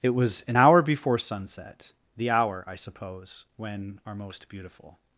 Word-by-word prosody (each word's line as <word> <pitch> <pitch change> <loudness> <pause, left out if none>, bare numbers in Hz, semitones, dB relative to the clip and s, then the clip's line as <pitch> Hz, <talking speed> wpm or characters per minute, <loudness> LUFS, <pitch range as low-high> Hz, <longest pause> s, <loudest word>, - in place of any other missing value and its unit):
It 125 -1 0
was 120 -7 -2
an 120 0 -3
hour 150 +8 +7
before 145 -6 -2
sunset, 100 -3 -11 0.2
the 120 +1 -5
hour, 110 -5 -1
I 90 - -14
suppose, 95 0 -15
when 100 -2 -13
are 105 - -13
most 100 -2 -15
beautiful. 95 -3 -21
105 Hz, 160 wpm, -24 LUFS, 95-120 Hz, 0.2 s, hour